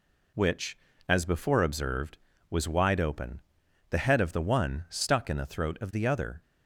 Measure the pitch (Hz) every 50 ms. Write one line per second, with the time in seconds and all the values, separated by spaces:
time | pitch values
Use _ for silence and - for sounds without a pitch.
0 | _ _ _ _ _ _ _ 104 101 85 - - - - - _ _ _ _ _
1 | _ - 90 92 85 87 87 78 - 139 143 117 87 76 73 71 73 65 64 65
2 | 71 76 - _ _ _ _ _ _ _ 101 85 80 85 78 87 92 98 98 90
3 | 85 76 71 - 69 62 - 69 _ _ _ _ _ _ _ _ _ _ - 87
4 | - 127 139 123 98 82 - 87 80 92 123 135 87 69 67 73 87 - - -
5 | - - 143 120 - - 78 71 69 - - - 82 78 82 - 113 95 95 107
6 | 107 123 147 135 69 58 60 80 _ _ _ _ _